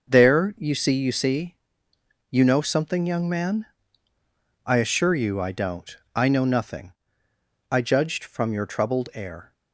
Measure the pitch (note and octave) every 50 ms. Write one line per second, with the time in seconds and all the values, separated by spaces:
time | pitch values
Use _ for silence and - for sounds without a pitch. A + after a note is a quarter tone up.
0 | _ - C3+ B2+ B2 B2+ C#3+ D#3+ F#3 G#3 G3+ - D3+ D3 C#3+ - - C#3+ C3 C3+
1 | C3+ C3 A#2+ - - C3 C3 D3 F3 F3 _ _ _ _ _ _ _ _ _ _
2 | _ _ _ _ _ _ - B2 C3 B2+ C3 C#3+ D3+ - - D#3 D#3 _ F3+ F3+
3 | F3 F3 F3 E3+ F3 F3 F3 E3+ F3 F3+ G#3 A3 G#3+ _ _ _ _ _ _ _
4 | _ _ _ _ _ _ _ _ _ _ _ _ _ C3 B2+ A#2+ A2+ - - -
5 | F3 F3+ F3+ D3 A#2 G#2 G2 G2 F2+ F#2 F#2+ - G2+ F#2 F2 E2+ - - - _
6 | _ _ _ A2+ B2 C3+ C#3 C3+ C3 C3 B2+ A#2+ A2 - - E2+ G2 F#2+ _ _
7 | _ _ _ _ _ _ _ _ _ _ _ _ _ _ C3 B2+ A#2+ - C#3 C3
8 | D#3 E3 - - - - _ - A#2 A2+ A2 G#2 G#2 - - - A2 A2 B2+ B2+
9 | B2 - - A#2+ G2+ F2+ E2 E2+ - _ _ _ _ _